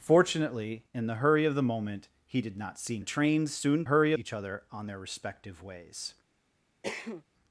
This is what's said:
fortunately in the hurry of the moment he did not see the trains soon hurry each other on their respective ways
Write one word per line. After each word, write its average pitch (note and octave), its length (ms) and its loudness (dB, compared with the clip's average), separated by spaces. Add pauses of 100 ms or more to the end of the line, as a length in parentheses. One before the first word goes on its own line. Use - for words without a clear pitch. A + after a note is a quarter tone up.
fortunately B2+ 800 4 (120)
in A#2 100 -2
the A2+ 100 -2
hurry D3+ 300 4
of D3+ 80 2
the C#3+ 80 0
moment G#2+ 480 -2 (160)
he B2+ 160 -2
did G#2 160 -8
not G2+ 220 -8
see A#2 200 -6
the G2 40 -10
trains D3+ 500 0
soon D3+ 320 0
hurry D3+ 320 4
each C3+ 180 -4
other G2 300 -6 (100)
on G#2 140 -8
their G2+ 160 -10
respective F#2+ 640 -12
ways F2 500 -14 (1400)